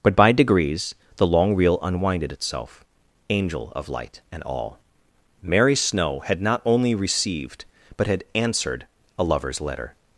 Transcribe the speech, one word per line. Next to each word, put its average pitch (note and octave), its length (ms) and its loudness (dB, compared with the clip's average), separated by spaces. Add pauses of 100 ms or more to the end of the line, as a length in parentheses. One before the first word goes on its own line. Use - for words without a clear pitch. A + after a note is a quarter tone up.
But G2 120 4
by G#2 160 8
degrees F#2+ 640 2 (220)
the F#2+ 100 4
long F2 280 4
reel F2 260 4
unwinded F2+ 500 -2
itself; - 520 -10 (460)
angel F2 460 -4
of D2 140 -8
light, A#1+ 320 -10 (100)
and D#2 120 -12
all. B1 360 -8 (640)
Mary G#2+ 320 2
Snow D#2+ 460 -2
had F2+ 200 -4
not A2 240 0
only A#2+ 300 2
received F2+ 720 -4 (320)
but G2+ 100 0
had G2 180 -2 (100)
answered A2 520 -2 (300)
a F#2 60 -2
lover's C#2+ 380 -2
letter. C2 340 -8 (240)